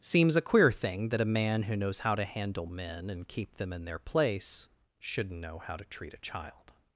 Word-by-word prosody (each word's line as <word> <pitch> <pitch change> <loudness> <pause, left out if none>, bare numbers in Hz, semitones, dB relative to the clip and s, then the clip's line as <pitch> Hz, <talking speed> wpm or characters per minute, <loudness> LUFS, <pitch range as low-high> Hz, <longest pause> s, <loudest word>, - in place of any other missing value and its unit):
Seems 165 -2 +7
a 165 - +6
queer 205 - +7
thing 100 +1 -3
that 115 -1 +1
a - - +3
man 110 0 +1
who 110 +1 -3
knows 100 -1 -1
how 110 -2 +1
to 105 -1 -1
handle 100 -3 -5
men 85 +2 -8
and 90 -1 -10
keep 105 -2 -8
them 95 -3 -5
in 85 -1 -9
their 85 -1 -7
place 145 -12 +1 0.3
shouldn't 90 -3 -5
know 80 -1 -10
how - - -9
to - - -14
treat - - -12
a - - -23
child. - - -10
100 Hz, 225 wpm, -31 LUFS, 90-110 Hz, 0.3 s, Seems